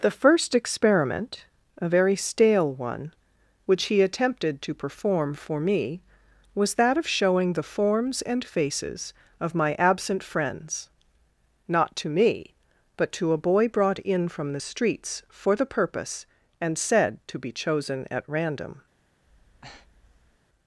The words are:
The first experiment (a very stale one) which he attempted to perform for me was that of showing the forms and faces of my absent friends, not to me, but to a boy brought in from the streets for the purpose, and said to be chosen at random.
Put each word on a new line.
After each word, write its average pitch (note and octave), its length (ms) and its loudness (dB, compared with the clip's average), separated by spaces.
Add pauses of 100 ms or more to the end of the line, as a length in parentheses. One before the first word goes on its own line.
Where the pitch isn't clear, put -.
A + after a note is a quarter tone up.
The G#3+ 80 4
first D4+ 460 4
experiment G3+ 880 2 (320)
(a F3 100 -4
very F#3 280 4
stale F#3+ 580 2
one) B2 400 -8 (540)
which F#3+ 160 2
he G#3 180 2
attempted F#3+ 640 0
to D#3+ 100 -6
perform D3 600 -2
for D3+ 240 -6
me E3 420 -2 (540)
was G3+ 180 0
that B3 240 4
of E4 100 -2
showing F#3 460 2
the E3 80 -2
forms G#3+ 640 0
and B3 200 -4
faces - 720 -4 (260)
of D#3+ 140 -4
my D#3+ 220 0
absent F#3+ 480 2
friends, D#3 680 -6 (760)
not E3+ 300 0
to - 120 -6
me, D#3 460 0 (420)
but E3+ 140 0
to E3 200 -2
a D#3+ 60 2
boy F#3 300 2
brought G3 320 0
in F3+ 280 0
from D3 260 -6
the C#3+ 80 -6
streets - 680 -4
for - 260 0
the B3+ 120 0
purpose, - 580 -4 (380)
and D#3+ 160 -2
said D3 400 2 (100)
to - 100 -10
be B2+ 140 -8
chosen C#3 580 -4
at B2+ 160 -4
random. D3+ 540 -6 (1900)